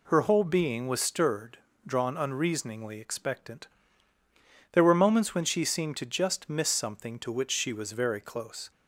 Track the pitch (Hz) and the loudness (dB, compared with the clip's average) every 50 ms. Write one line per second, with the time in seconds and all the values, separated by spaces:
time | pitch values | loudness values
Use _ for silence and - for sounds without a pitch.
0 | _ - 165 156 139 - 214 208 202 165 165 180 170 147 113 117 123 127 127 - | _ 4 4 4 6 6 4 4 4 2 2 2 2 2 -2 -2 -2 -2 -2 0
1 | - - - - 170 143 110 101 110 117 - - _ _ _ _ _ - 127 127 | -2 -2 0 2 2 2 0 -2 -8 -16 -20 -20 _ _ _ _ _ -2 0 0
2 | 127 127 139 160 151 139 135 131 160 170 165 147 - 123 107 110 110 107 107 107 | 0 0 -2 -4 -4 -4 -2 -2 -2 0 -2 -2 -6 -8 -10 -10 -10 -12 -12 -14
3 | 113 - - - _ 139 127 - _ - 113 - - _ _ _ _ _ _ _ | -10 -10 -10 -6 _ -6 -6 -6 _ -16 -16 -16 -18 _ _ _ _ _ _ _
4 | _ _ _ _ _ _ _ _ _ _ - - _ _ - 175 170 170 170 175 | _ _ _ _ _ _ _ _ _ _ -20 -20 _ _ 4 6 8 8 8 8
5 | 190 208 220 226 208 - - 175 165 - - 170 156 - - - 160 151 143 - | 6 6 6 4 2 0 -2 -2 -2 0 0 0 0 -2 -2 -2 -4 -4 -6 -8
6 | 135 120 - - 180 185 180 - - - 151 156 151 - - - - 110 104 - | -8 -6 -2 -2 0 0 -2 -6 -6 -6 -4 -2 0 0 0 0 -2 -4 -8 -10
7 | - 117 117 120 - 123 113 123 131 - - - - 131 113 107 107 101 107 113 | -12 -12 -10 -8 -8 -6 -4 -4 -2 -2 -2 -2 -2 -4 -4 -6 -8 -8 -4 -2
8 | 123 120 110 101 - - - 120 113 113 - - - - _ _ _ | 0 0 0 -2 -8 -8 -8 -8 -8 -8 -12 -14 -14 -14 _ _ _